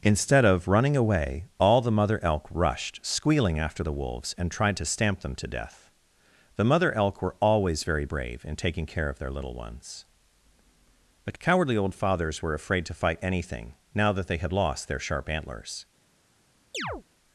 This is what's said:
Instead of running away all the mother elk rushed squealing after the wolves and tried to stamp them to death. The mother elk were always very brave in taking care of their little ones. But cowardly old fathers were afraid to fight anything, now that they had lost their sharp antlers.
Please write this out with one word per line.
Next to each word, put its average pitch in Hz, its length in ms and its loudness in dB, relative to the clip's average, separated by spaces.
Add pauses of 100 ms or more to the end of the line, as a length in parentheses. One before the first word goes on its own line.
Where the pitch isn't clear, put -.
Instead 117 420 6
of 92 220 6
running 123 300 4
away 87 480 0 (140)
all 107 200 6
the 120 120 0
mother 107 320 2
elk 78 260 -2
rushed 80 560 -2
squealing 120 540 2
after 78 240 -4
the 80 100 -2
wolves 62 460 -6
and 87 120 -2
tried 104 280 0
to 80 80 -6
stamp 101 340 0
them 65 160 -8
to - 100 -10
death. - 440 -10 (640)
The 101 80 0
mother 160 300 4
elk 101 280 0
were 92 200 -2
always 101 420 2
very 73 220 0
brave 62 420 -6
in 78 100 -6
taking 85 300 -2
care 76 240 -4
of 69 80 -8
their 67 140 -8
little 65 240 -8
ones. 58 500 -14 (1200)
But - 160 -10
cowardly 165 360 2
old 98 200 0
fathers 85 480 0
were 80 120 -2
afraid 87 320 -2
to 92 80 -10
fight 82 280 0
anything, 82 520 -4 (200)
now 104 180 2
that 92 160 -2
they 85 100 -2
had 78 140 -2
lost 92 360 -2
their 67 120 -4
sharp 71 300 -6
antlers. - 560 -8 (1500)